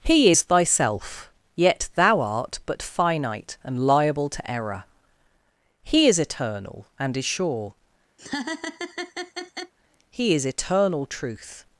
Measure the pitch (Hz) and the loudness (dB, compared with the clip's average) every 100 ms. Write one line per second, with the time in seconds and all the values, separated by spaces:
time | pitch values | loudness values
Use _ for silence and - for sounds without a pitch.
0 | - 320 226 165 - 180 175 - 127 104 | 6 6 8 6 4 2 4 2 0 0
1 | - - - _ _ - 175 - - - | -8 -16 -18 _ _ 2 2 2 -4 2
2 | 190 208 107 110 127 - - 156 - - | 2 2 0 -2 -6 -10 -8 -8 -6 -2
3 | 175 160 127 107 - - 131 127 135 139 | 0 0 -4 -6 -12 -14 -8 -2 2 4
4 | 151 147 143 - - 120 107 98 - _ | 4 0 -6 -8 -8 -8 -6 -10 -14 _
5 | _ _ _ _ _ _ _ _ - 311 | _ _ _ _ _ _ _ _ 0 4
6 | 294 170 151 - 120 104 98 - - _ | 4 4 -2 -4 -6 -6 -10 -16 -20 _
7 | 135 127 127 - 180 117 101 _ _ _ | -4 -4 -6 -4 -2 -4 -8 _ _ _
8 | _ _ - 285 262 320 320 - 349 - | _ _ -10 -8 -6 -8 -10 -12 -12 -10
9 | 359 - - - 359 - 359 _ _ _ | -12 -12 -12 -14 -14 -14 -16 _ _ _
10 | _ - 240 156 131 - - 190 196 160 | _ -2 2 2 0 -6 0 2 2 0
11 | 139 - 127 110 - - _ | -6 -8 -8 -10 -16 -20 _